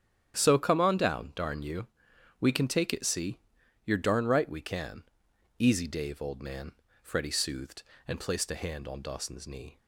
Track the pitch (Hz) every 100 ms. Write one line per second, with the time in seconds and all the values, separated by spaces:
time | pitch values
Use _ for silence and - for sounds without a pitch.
0 | _ _ _ - - 143 - 165 185 190
1 | 127 67 64 - 82 76 73 85 113 _
2 | _ _ - _ 131 127 135 - - -
3 | - - 87 120 _ _ _ _ - 104
4 | 98 113 117 135 - 78 - 92 - 92
5 | - _ _ _ _ _ 120 98 82 80
6 | 73 71 71 67 69 67 73 _ _ _
7 | - 82 73 - - 67 - - - -
8 | - 85 - 90 - 78 85 78 65 69
9 | 69 67 - 62 78 67 60 -